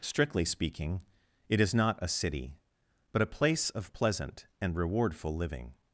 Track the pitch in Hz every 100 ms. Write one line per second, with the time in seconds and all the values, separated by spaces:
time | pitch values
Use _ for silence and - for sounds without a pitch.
0 | - - 147 95 82 - 80 - 76 90
1 | - _ _ _ _ 107 104 117 113 101
2 | 85 - 87 73 65 69 _ _ _ _
3 | _ 110 107 - 147 160 - 113 95 -
4 | 113 95 67 - - _ 95 85 85 107
5 | 113 78 78 80 85 69 60 - _